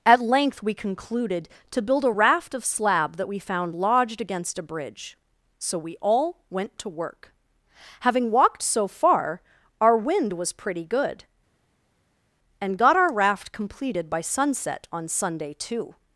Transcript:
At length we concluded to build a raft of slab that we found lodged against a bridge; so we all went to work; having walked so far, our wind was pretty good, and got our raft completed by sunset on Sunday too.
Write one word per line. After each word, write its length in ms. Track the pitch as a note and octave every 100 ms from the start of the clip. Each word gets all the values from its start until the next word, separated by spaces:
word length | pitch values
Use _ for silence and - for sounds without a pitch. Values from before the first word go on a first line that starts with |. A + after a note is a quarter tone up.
At 140 | A3 B3
length 440 | A3+ C4 C#4+ -
we 100 | G3+
concluded 720 | G#3 G3+ F#3+ - A#3 A#3 F3 D#3 - _
to 120 | C4
build 220 | G#3 C#4
a 80 | B3+
raft 460 | G3+ A3 E4+ -
of 100 | B3+
slab 520 | - - G#3+ F3 D3+ E3
that 120 | G3
we 120 | G3+
found 360 | - F3+ F3
lodged 480 | E3 G3 B3 B3 A3+
against 380 | G3 F#3 F3 -
a 40 |
bridge; 540 | D#3+ D#3+ C3 - - _ _ _ _ _
so 220 | - E3+
we 160 | D#3+ E3
all 420 | G3+ A#3 E4 - _
went 280 | F#3 G3+ -
to 100 | A3
work; 440 | D#3+ D#3+ - - _ _ _ _ _ - -
having 300 | B3+ B3 A#3+
walked 300 | A3+ F4 -
so 260 | - A#3 G3
far, 520 | - E4 F#3 D3+ F3 _ _ _ _
our 160 | A3 A#3
wind 360 | A3 G4 A#3
was 180 | F3 F3
pretty 320 | - G#3 F3
good, 420 | E3 B3 C4 - _ _ _ _ _ _ _ _ _ _ _ _ _ _
and 180 | G3 F#3
got 180 | B3 F4
our 160 | F4+
raft 400 | G#3+ G3 G3+ -
completed 580 | - G3+ - C4+ F3 D#3+
by 120 | E3
sunset 640 | - - C#4+ C4+ - C3+ -
on 160 | E3+ E3
Sunday 460 | - F#3+ E3 D3
too. 420 | D3 - A#3 F#3 - _